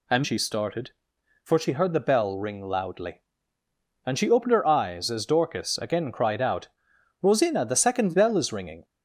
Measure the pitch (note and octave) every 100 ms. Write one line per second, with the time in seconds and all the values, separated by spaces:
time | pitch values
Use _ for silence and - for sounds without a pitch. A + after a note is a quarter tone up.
0 | _ B2+ C#3+ A2+ - A2 G#2+ A2+ C3 _
1 | _ _ _ _ - D#3+ E3 C3 F#3 E3
2 | - C3 G2+ G2 G#2 G2+ F#2+ F#2 F#2 F2+
3 | F2 - _ _ _ _ _ _ _ _
4 | - C3 G#3 A#3+ B3 A3+ D3+ D3+ G2 F2
5 | - A2+ G#2 D#3 D#3+ F#2 - - - E3+
6 | D3 - A2+ G#2+ B2+ F2+ - _ _ _
7 | _ _ F#3+ A3 E4+ B3 A#2+ B2+ B3 -
8 | G3+ E3+ A3 G3+ B2+ G#2 F2 E2 _ _